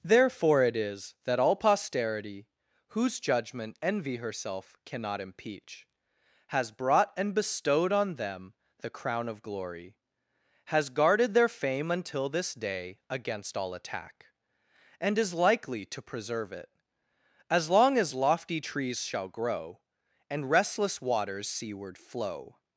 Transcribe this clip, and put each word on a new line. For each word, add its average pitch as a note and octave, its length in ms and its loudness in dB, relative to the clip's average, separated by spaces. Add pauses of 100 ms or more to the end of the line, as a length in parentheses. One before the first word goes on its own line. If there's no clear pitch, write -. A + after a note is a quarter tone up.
Therefore E3+ 600 6
it A#2 120 4
is G#2 500 -4
that B2 140 2
all D3+ 160 6
posterity, A2 920 0 (420)
whose A#3 300 -2
judgment A#2 600 -2
envy D#3 360 -2
herself G#2+ 680 -8
cannot G#2+ 340 -6
impeach, - 680 -12 (640)
has B2 220 0
brought C3 460 2
and G3 180 -2
bestowed F3+ 560 2
on G3+ 240 0
them G2 380 -8 (260)
the A#2 100 -8
crown A#2 380 -4
of G#2+ 160 -10
glory, F2+ 540 -10 (680)
has D#3 220 2
guarded F#3+ 440 4
their A#3 160 6
fame C#3+ 420 -2
until D3 380 -2
this E3 240 -4
day F#2+ 460 -6 (100)
against A2+ 480 -6
all F#2+ 160 -4
attack, F2+ 540 -12 (720)
and G3+ 180 0
is G3 140 0
likely E3+ 540 2
to - 140 -12
preserve A2+ 520 -6
it F2 160 -14 (840)
"As E3 180 2
long B3 280 6
as E3 160 2
lofty D3+ 480 0
trees B2+ 420 -4
shall G2 260 -4
grow, F#2 540 -4 (480)
And C#3+ 180 -4
restless F#3+ 540 2
waters G#2 460 -2
seaward G2 500 -10
flow." E2 600 -8 (180)